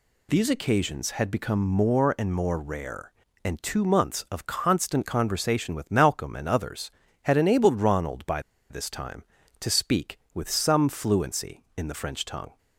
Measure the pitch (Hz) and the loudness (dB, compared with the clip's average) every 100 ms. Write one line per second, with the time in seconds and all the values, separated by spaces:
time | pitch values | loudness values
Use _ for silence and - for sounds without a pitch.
0 | _ _ - 160 240 269 - 104 90 71 | _ _ -2 0 2 -2 2 0 0 -4
1 | - - 104 107 - 101 98 95 107 123 | -8 -4 -4 -4 -2 0 2 2 4 4
2 | 139 - 101 90 90 82 73 73 65 57 | 2 0 -2 0 0 -2 -4 -8 -8 -10
3 | - _ _ _ 95 80 - 214 190 190 | -14 _ _ _ -6 -6 -2 0 4 4
4 | 78 - - - - - 175 185 - 139 | 2 -4 -8 -10 -8 -2 0 0 2 -2
5 | - 120 117 95 - 117 - 80 - 110 | 0 0 0 0 0 -2 -2 -8 0 4
6 | 151 - 69 60 76 113 - - - _ | 4 4 -10 -8 0 0 -2 -12 -14 _
7 | _ _ - 143 165 254 233 113 107 95 | _ _ 2 4 4 6 4 4 4 4
8 | 82 65 - 76 - _ _ - - - | 0 -6 -4 -6 -6 _ _ -10 -10 -10
9 | 67 - _ _ _ _ - - - 98 | -10 -12 _ _ _ _ -2 -2 2 0
10 | - - _ - 80 - - 156 143 - | 0 -16 _ -8 -4 -2 2 4 2 0
11 | 110 101 67 - - 50 _ - 78 143 | 2 2 0 -6 -8 -14 _ -8 -8 -6
12 | 147 131 - 120 - _ _ | -8 -6 -8 -8 -12 _ _